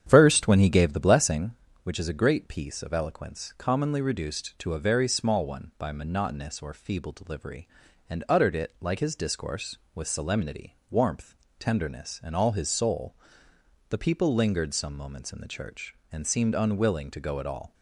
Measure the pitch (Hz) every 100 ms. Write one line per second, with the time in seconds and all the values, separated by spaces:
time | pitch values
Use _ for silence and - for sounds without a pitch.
0 | - 135 151 - - 98 98 90 85 73
1 | 90 131 - 78 98 - _ - - 85
2 | 82 76 123 156 - - 71 - 76 82
3 | 78 - - - - - - 131 147 143
4 | 135 104 76 - - _ 92 80 95 120
5 | 127 - 113 107 71 67 - _ 76 73
6 | 78 92 98 71 71 - 73 - - 95
7 | 80 - - 76 - 69 - - - _
8 | _ 85 - 175 117 80 80 _ 87 98
9 | 151 - 78 - 71 90 - - _ -
10 | 80 - 76 107 76 - - _ _ 107
11 | 117 71 - _ _ _ - 113 78 62
12 | - - 82 82 113 101 78 - 113 78
13 | - _ - - - _ _ _ _ -
14 | - 160 175 117 110 90 78 - 76 71
15 | 69 69 - - 69 - - - - _
16 | _ 78 76 117 113 104 110 101 110 80
17 | 71 76 73 71 69 67 - _